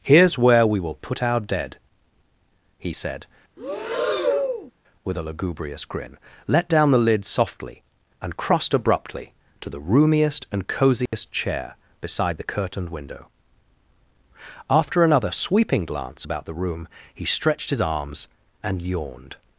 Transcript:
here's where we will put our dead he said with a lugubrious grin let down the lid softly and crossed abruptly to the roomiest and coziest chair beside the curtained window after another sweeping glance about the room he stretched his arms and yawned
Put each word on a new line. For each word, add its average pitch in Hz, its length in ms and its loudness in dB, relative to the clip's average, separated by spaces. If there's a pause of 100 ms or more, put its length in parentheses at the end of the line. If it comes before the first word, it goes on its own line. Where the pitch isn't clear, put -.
here's 170 360 6
where 120 280 8
we 107 140 2
will 80 160 -4
put - 260 -8
our 120 180 0
dead 87 380 -4 (1000)
he 90 120 -4
said - 380 -6 (1800)
with 92 120 -4
a 87 60 -4
lugubrious 78 640 -6
grin 65 340 -10 (300)
let 156 200 2
down 151 220 4
the 131 80 6
lid 113 260 2
softly - 600 -4 (360)
and 90 160 -8
crossed - 380 0
abruptly 101 580 0 (280)
to - 100 -10
the 71 100 -10
roomiest 151 680 2
and 98 160 -4
coziest 123 640 0
chair 69 460 -6 (240)
beside 87 380 -2
the - 120 -8
curtained 92 400 -4
window 69 380 -10 (1400)
after 160 360 2
another 139 260 4
sweeping 156 560 0
glance 71 400 -8
about 76 220 -6
the 82 100 -10
room 85 320 -4 (260)
he 90 120 -10
stretched - 440 0
his 123 120 0
arms 76 480 -4 (340)
and 95 180 -2
yawned 71 540 -6 (240)